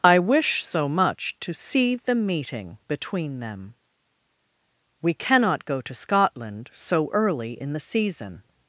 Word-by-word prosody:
I 180 0 +10
wish 260 - +3
so 150 -4 0
much 185 +5 0
to 170 - -4
see 250 - +1
the 245 0 -1
meeting 135 - -4
between 150 -2 -5
them." 105 -2 -11 1.3
"We 170 0 +2
cannot 225 - +3
go 140 -3 -3
to 130 - -11
Scotland 120 - 0
so 160 -4 -1
early 160 - -1
in 140 +1 -6
the 155 - -4
season. 160 - -4
160 Hz, 140 wpm, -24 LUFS, 120-200 Hz, 1.3 s, I